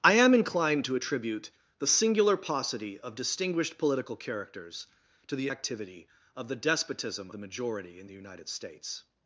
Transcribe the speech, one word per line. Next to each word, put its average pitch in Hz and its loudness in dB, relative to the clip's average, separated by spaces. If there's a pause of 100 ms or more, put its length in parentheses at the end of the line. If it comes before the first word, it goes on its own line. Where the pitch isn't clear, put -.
I 175 8
am 247 10
inclined 160 4
to 131 0
attribute 117 -2 (280)
the 139 -2
singular 208 4
paucity 117 -4
of 120 -12
distinguished 165 -2
political 131 0
characters 98 -10 (400)
to - -4
the 135 -2
activity 107 -8 (260)
of 123 -10
the 131 -4
despotism 113 -4
the 104 -12
majority 98 -8
in 98 -16
the 98 -18
United 95 -16
States. - -12 (220)